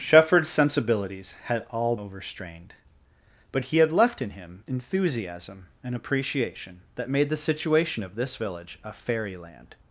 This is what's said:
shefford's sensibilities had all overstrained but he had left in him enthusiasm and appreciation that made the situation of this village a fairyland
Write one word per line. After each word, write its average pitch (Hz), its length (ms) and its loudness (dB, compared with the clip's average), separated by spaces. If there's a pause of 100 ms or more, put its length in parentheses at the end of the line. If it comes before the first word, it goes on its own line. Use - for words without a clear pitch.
shefford's 156 480 8
sensibilities 104 920 0
had 113 260 -2
all 117 260 0
overstrained 92 800 -12 (760)
but 120 140 -2
he 156 120 0
had 160 140 6
left 214 300 4
in 110 80 -4
him 90 380 -14
enthusiasm 113 960 -4 (200)
and 123 120 -4
appreciation 120 880 -4 (120)
that 120 160 -6
made 143 200 2
the 151 60 0
situation 156 680 0
of 92 100 -8
this 117 220 -4
village 87 480 -8
a 107 100 -12
fairyland 90 800 -6 (160)